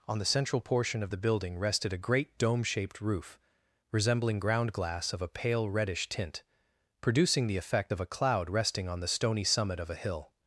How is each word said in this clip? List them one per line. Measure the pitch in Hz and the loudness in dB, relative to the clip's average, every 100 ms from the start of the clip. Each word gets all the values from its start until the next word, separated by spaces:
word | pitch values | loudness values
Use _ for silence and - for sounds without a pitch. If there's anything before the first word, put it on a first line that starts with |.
| - | -4
On | 107 | -2
the | |
central | 98 139 139 131 | 2 2 2 0
portion | - 123 120 113 | 2 0 2 -2
of | 98 | -4
the | 92 | 0
building | 110 110 92 87 | 2 2 0 -2
rested | 104 - 104 | 0 0 -2
a | 90 | -4
great | 104 131 151 _ | 2 2 0 _
dome | 113 120 | 2 2
shaped | 117 - 98 - | 0 -2 -4 -4
roof, | 104 95 - - _ _ _ _ _ | -2 -2 -4 -20 _ _ _ _ _
resembling | 110 107 120 117 104 | 2 4 2 2 2
ground | 101 113 117 | 2 2 0
glass | 101 85 85 - | -2 -2 -2 -4
of | 92 | -4
a | 90 | -6
pale | - 120 117 107 | -2 0 0 0
reddish | 104 104 87 - | 0 -2 -2 -4
tint, | - 82 - _ _ _ _ _ _ | -4 -6 -8 _ _ _ _ _ _
producing | - 117 175 147 117 | 2 4 4 2 2
the | 95 | -2
effect | - 110 - | 0 -2 0
of | 95 | -2
a | 92 | -2
cloud | - 135 110 85 | 0 2 2 0
resting | 104 110 - 90 | 0 0 -2 -4
on | 87 | -4
the | 87 | -2
stony | - 117 110 | 0 0 0
summit | 98 - 104 87 | 2 2 0 -2
of | 82 | -6
a | 82 | -6
hill. | 107 80 - _ | -4 -6 -8 _